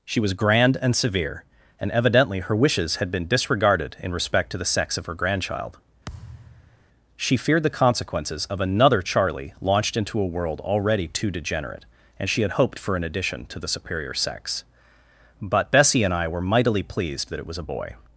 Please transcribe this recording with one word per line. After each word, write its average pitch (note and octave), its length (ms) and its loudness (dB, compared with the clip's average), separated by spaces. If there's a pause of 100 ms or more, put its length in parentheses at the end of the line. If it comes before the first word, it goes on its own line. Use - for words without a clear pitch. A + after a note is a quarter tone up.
She - 140 -2
was G#2 140 0
grand A2+ 480 4
and B2 140 2
severe, F#2 480 -2 (360)
and G#2 120 -4
evidently A#2 480 2
her G2 160 -2
wishes G#2 420 2
had F#2+ 140 -2
been F2 160 -2
disregarded G2 720 2
in F2+ 120 -6
respect F2 380 0
to - 60 -6
the F2 80 -6
sex - 320 -2
of F2+ 80 -8
her F2 80 -8
grandchild. F2+ 640 -4 (1400)
She - 200 0
feared D#3 260 2
the D3+ 80 0
consequences E2 760 0
of F#2 140 -6
another G2 420 4
Charlie D#2 580 0
launched G2 360 2
into G#2+ 240 -2
a F#2+ 60 0
world E2 340 -4
already G2+ 480 0
too - 220 -4
degenerate, D#2 560 -6 (340)
and G2 100 -2
she A#2+ 120 0
had G2+ 100 0
hoped - 260 0
for G2 180 -4
an F2 80 -2
addition E2 420 -6
to - 140 -12
the E2+ 80 -8
superior D2 460 -6
sex. - 500 -6 (760)
But G2 300 0
Bessie C3+ 340 6
and F2+ 100 2
I E2+ 140 0
were F2 140 -4
mightily G#2+ 400 2
pleased D#2 480 -6
that D2+ 100 -6
it C#2 60 -10
was D#2+ 120 -8
a E2+ 60 -8
boy. A1 300 -8 (220)